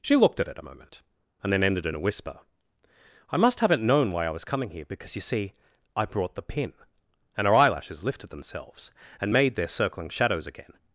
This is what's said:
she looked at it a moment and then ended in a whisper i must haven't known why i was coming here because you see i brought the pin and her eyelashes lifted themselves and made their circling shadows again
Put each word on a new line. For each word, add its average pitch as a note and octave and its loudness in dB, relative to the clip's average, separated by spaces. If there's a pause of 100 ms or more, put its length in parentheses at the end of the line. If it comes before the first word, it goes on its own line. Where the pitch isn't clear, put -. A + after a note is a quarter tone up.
she - 4
looked A#3 4
at - 0
it - -12
a - -14
moment - -18 (420)
and G2 2
then F#2+ 4
ended F#2+ 2
in D#2+ -4
a D#2 -6
whisper F2 -4 (920)
i - -2
must A#3 4
haven't D#3+ 2
known B2+ 4
why E2+ -2
i D#2+ -2
was D#2+ -8
coming C3 -4
here E2 -10
because - -10
you G2+ -6
see G#2 -4 (420)
i G#2+ 0
brought F#2+ -4
the G2 -10
pin A#2 -6 (640)
and G2+ 0
her G#2 6
eyelashes F2 2
lifted - -6
themselves - -12 (300)
and G#2 0
made C3 2
their E2+ -2
circling F2+ -4
shadows F#2+ -2
again - -18 (220)